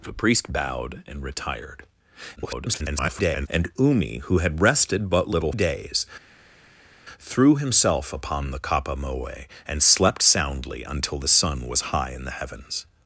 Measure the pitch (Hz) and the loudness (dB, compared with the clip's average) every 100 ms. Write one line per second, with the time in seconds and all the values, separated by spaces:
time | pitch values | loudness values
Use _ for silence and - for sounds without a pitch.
0 | - - 110 120 - - 69 64 62 64 | -14 0 2 2 0 -4 -2 -4 -8 -10
1 | - 71 67 - - 62 - - - _ | -14 -12 -10 -8 -8 -8 -12 -18 -20 _
2 | _ - - - - 62 - - 71 71 | _ -20 -18 -10 -8 -6 -4 -2 -2 -2
3 | 65 - 87 73 73 82 85 - 139 127 | -4 0 -2 0 -2 -2 -2 2 2 2
4 | 64 57 - 90 82 78 104 147 - - | 0 -6 0 2 2 4 4 4 0 0
5 | 101 90 - 85 78 104 85 71 76 - | 2 0 2 0 0 0 -2 -2 -6 -6
6 | - - _ _ _ _ _ _ _ - | -6 -14 _ _ _ _ _ _ _ -20
7 | - - - - 139 147 139 - 104 76 | -20 -20 -6 4 6 6 4 4 6 2
8 | - 67 - 73 69 67 - 76 65 67 | -2 -8 -4 -4 -4 -6 -2 -2 0 -6
9 | 67 65 64 64 - - - 78 - - | -4 -6 -8 -12 -16 -16 -8 4 4 6
10 | 92 - - - 71 67 60 60 60 73 | 4 6 4 4 0 -4 -8 -10 -6 -4
11 | - 71 67 - 78 65 62 62 - 76 | -4 -2 4 4 4 -2 -2 -2 0 -2
12 | 65 64 64 - 65 60 - - - _ | -2 -8 -10 -8 -10 -10 -10 -10 -10 _